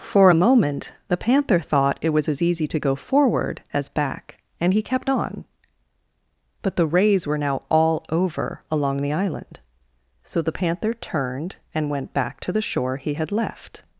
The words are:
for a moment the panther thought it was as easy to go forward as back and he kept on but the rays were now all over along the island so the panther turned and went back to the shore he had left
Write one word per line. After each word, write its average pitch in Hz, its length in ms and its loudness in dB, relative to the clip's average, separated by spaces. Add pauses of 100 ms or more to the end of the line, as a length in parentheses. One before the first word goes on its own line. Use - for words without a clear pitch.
for 196 280 6
a 175 60 8
moment 165 600 2 (140)
the 180 80 2
panther 240 420 2
thought 139 420 0
it 156 80 0
was 151 180 0
as 147 140 -2
easy 170 280 0
to 160 100 -4
go 135 160 0
forward 214 680 0 (120)
as 143 160 -2
back - 500 -6 (220)
and 175 120 2
he 214 80 2
kept 254 300 -2
on 202 360 -4 (1160)
but - 140 -2
the 170 100 2
rays 185 400 2
were 147 120 -2
now 143 340 -2
all 160 380 2
over - 600 -2
along 143 280 0
the 143 160 -2
island 160 480 -4 (600)
so - 180 -2
the 156 100 -2
panther 185 420 -2
turned 139 600 -4 (180)
and 151 160 -2
went 143 240 -4
back 127 280 -2
to 175 100 -4
the 214 100 0
shore 131 360 -2
he 143 180 -4
had 156 160 -4
left - 520 -6 (160)